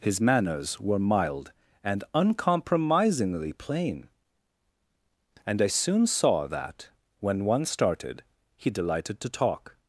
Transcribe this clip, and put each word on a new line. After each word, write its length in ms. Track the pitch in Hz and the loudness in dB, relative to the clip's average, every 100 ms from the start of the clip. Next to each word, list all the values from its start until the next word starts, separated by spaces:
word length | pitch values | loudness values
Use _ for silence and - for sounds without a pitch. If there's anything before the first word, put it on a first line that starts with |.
His 180 | 107 95 | 0 2
manners 600 | 113 127 92 73 71 - | 4 4 2 -2 -6 -6
were 180 | 101 101 | -2 0
mild 540 | 98 104 80 69 69 _ _ _ | 2 2 2 -4 -10 _ _ _
and 200 | 101 101 - | -4 -4 -2
uncompromisingly 1400 | 151 202 220 - 175 - 165 156 165 220 151 95 87 78 | 2 2 2 0 0 0 0 4 4 4 2 -2 -2 -6
plain; 560 | - - 151 170 73 62 _ _ _ _ _ _ _ _ _ _ _ _ - | -8 -6 -4 -4 -6 -12 _ _ _ _ _ _ _ _ _ _ _ _ -12
and 160 | - 104 | -4 2
I 60 | 101 | 2
soon 400 | - - 208 233 | 2 0 2 2
saw 400 | - 147 85 71 | 4 4 2 0
that, 420 | 73 65 - - _ _ _ | -6 -8 -12 -20 _ _ _
when 260 | 101 98 | -2 0
one 200 | 101 123 | 0 0
started, 580 | 156 - 101 82 64 - _ _ _ _ | -2 0 0 0 -8 -12 _ _ _ _
he 140 | - | -4
delighted 480 | 101 87 82 - 101 | -2 -2 -2 -4 -8
to 100 | 120 | -8
talk. 480 | - 120 - - _ | -2 -2 -2 -10 _